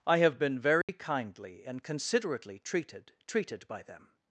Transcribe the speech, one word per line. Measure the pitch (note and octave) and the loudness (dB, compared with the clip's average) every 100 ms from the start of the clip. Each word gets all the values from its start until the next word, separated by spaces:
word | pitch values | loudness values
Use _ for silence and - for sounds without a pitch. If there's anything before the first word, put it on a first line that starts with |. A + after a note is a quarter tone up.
I | - E3+ | 4 6
have | E3 B2+ | 6 4
been | C#3+ C3 | 0 2
very | C#3 D#3+ E3+ | 4 4 2
kindly | F3+ - C#3+ A2 F#2 G2 F2+ | -6 -2 -2 -2 -10 -14 -12
and | C3 B2+ | -10 -10
considerately | - D3+ - G#3+ G3+ C3 G2+ G2 | -8 -6 0 0 0 -6 -8 -14
treated | - F3+ D3+ - - _ - | -4 -4 -4 -16 -20 _ -2
treated | A3+ F#3+ G#2+ - | -2 -2 -10 -10
by | G#2 | -12
them. | - F2 _ _ _ | -12 -18 _ _ _